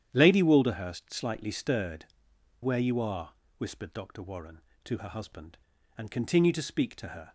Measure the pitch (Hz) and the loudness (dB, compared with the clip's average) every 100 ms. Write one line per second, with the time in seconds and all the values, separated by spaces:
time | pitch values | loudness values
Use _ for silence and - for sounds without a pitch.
0 | _ 123 165 196 165 147 120 98 90 85 | _ 6 8 8 8 6 6 -2 -8 -10
1 | _ - 123 107 107 - - 120 90 78 | _ -8 -6 -6 -8 -6 -2 -2 -2 -8
2 | - _ _ _ _ _ 127 123 123 120 | -16 _ _ _ _ _ -2 0 0 -2
3 | 113 95 82 _ _ _ 110 - 90 - | -2 -6 -10 _ _ _ -8 -8 -12 -12
4 | 95 - 92 92 80 82 _ _ - 110 | -12 -14 -12 -12 -12 -18 _ _ -8 -8
5 | 101 107 107 - 78 - _ _ _ - | -6 -10 -12 -16 -18 -20 _ _ _ -14
6 | 110 127 113 175 170 170 143 - 127 - | -8 -6 0 4 4 2 -4 -2 -4 -4
7 | 92 87 80 | -14 -14 -14